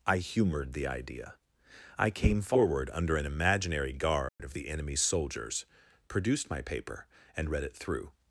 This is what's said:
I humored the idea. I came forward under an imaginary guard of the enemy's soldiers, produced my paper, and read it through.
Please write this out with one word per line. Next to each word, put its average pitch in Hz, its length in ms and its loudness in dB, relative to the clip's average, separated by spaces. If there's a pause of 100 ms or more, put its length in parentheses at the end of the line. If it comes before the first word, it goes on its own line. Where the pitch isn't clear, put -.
I 95 120 4
humored 80 560 0
the 69 140 -4
idea. 62 480 -8 (600)
I - 120 2
came 104 320 4
forward 87 520 4
under 80 220 2
an 73 100 0
imaginary 78 680 0
guard 71 500 0
of 69 100 -12
the 71 140 -8
enemy's 73 340 -4
soldiers, 69 640 -2 (420)
produced 110 420 0
my 69 120 -4
paper, - 460 -8 (300)
and 80 120 -2
read 73 140 -2
it 67 120 -8
through. 62 360 -6 (200)